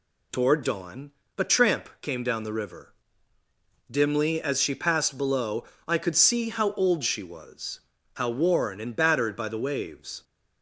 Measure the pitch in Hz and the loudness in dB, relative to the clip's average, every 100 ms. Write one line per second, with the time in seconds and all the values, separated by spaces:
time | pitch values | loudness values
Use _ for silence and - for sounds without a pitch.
0 | _ _ _ - 127 151 127 104 90 104 | _ _ _ 2 4 4 2 -2 -6 -12
1 | 143 _ _ - 185 - 233 120 - - | -14 _ _ -6 0 4 4 2 -4 -10
2 | - 127 123 113 110 110 101 85 71 _ | -4 -2 -2 -2 -2 -4 -4 -10 -18 _
3 | _ _ _ _ _ _ _ _ _ 139 | _ _ _ _ _ _ _ _ _ 2
4 | 147 147 156 160 147 135 - 139 170 160 | 4 4 2 0 -2 0 0 0 0 2
5 | 147 131 139 135 113 110 - _ - 165 | 0 -2 0 0 0 -4 -6 _ -2 0
6 | 175 - - 240 226 220 208 202 185 165 | 0 2 2 2 -2 0 -2 2 2 2
7 | 123 - 87 82 73 - - - _ _ | 0 -4 -8 -12 -14 -14 -12 -12 _ _
8 | _ - 123 120 175 170 113 95 117 113 | _ -4 -4 2 2 2 0 -4 -6 0
9 | 160 151 113 101 110 110 131 139 90 69 | 2 4 0 -2 -4 -2 -2 -2 -4 -8
10 | - - _ _ _ _ | -14 -16 _ _ _ _